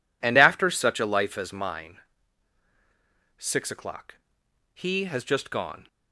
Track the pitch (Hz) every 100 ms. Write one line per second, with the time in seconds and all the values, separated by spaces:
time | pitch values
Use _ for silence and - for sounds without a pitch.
0 | _ _ 120 120 147 - 185 - 123 -
1 | 107 101 101 - 92 98 98 82 80 87
2 | _ _ _ _ _ _ _ _ _ _
3 | _ _ _ _ - 131 - - 95 -
4 | - - _ _ _ _ _ - 180 190
5 | 190 131 - 135 - 113 85 76 - _
6 | _